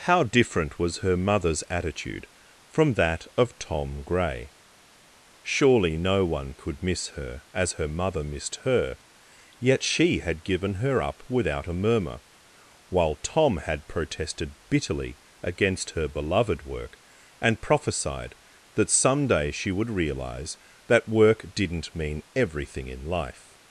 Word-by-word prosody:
How 180 Hz, -1 st, +6 dB
different 110 Hz, -, +2 dB
was 85 Hz, +2 st, -2 dB
her 90 Hz, -1 st, +4 dB
mother's 90 Hz, -4 st, +1 dB
attitude 85 Hz, -4 st, -5 dB, 0.4 s
from 155 Hz, -5 st, +3 dB
that 80 Hz, -3 st, +1 dB
of -, -, +2 dB
Tom 70 Hz, -1 st, -5 dB
Gray. 85 Hz, -2 st, -3 dB, 0.9 s
Surely 115 Hz, -, +5 dB
no 95 Hz, +3 st, +2 dB
one 70 Hz, -6 st, -4 dB
could -, -, -9 dB
miss 90 Hz, -1 st, -2 dB
her -, -, -11 dB
as -, -, +1 dB
her -, -, -3 dB
mother 85 Hz, +2 st, -3 dB
missed 75 Hz, -2 st, -7 dB
her, -, -, +1 dB, 0.6 s
yet 130 Hz, +2 st, +3 dB
she 165 Hz, 0 st, +4 dB
had 80 Hz, -2 st, -4 dB
given 100 Hz, +1 st, -2 dB
her 135 Hz, -, +2 dB
up 70 Hz, 0 st, -6 dB
without 115 Hz, -, -1 dB
a 85 Hz, -, -5 dB
murmur, 95 Hz, -, 0 dB, 0.7 s
while -, -, +2 dB
Tom -, -, +2 dB
had -, -, -5 dB
protested 70 Hz, -, -5 dB, 0.2 s
bitterly 70 Hz, -, -1 dB, 0.2 s
against 90 Hz, +1 st, 0 dB
her -, -, -2 dB
beloved 75 Hz, +1 st, 0 dB
work -, -, -10 dB, 0.4 s
and 115 Hz, -2 st, +2 dB
prophesied 70 Hz, -, 0 dB, 0.4 s
that -, -, +2 dB
some 135 Hz, +2 st, +6 dB
day 75 Hz, -10 st, +2 dB
she 100 Hz, -, -3 dB
would 110 Hz, +5 st, -2 dB
realize 70 Hz, -, -4 dB, 0.3 s
that -, -, +5 dB
work 110 Hz, -5 st, +5 dB
didn't 85 Hz, -7 st, -3 dB
mean 75 Hz, -2 st, -5 dB
everything 75 Hz, -, -2 dB
in 65 Hz, +2 st, -11 dB
life. 80 Hz, -6 st, -6 dB
85 Hz, 140 wpm, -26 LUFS, 75-110 Hz, 0.9 s, How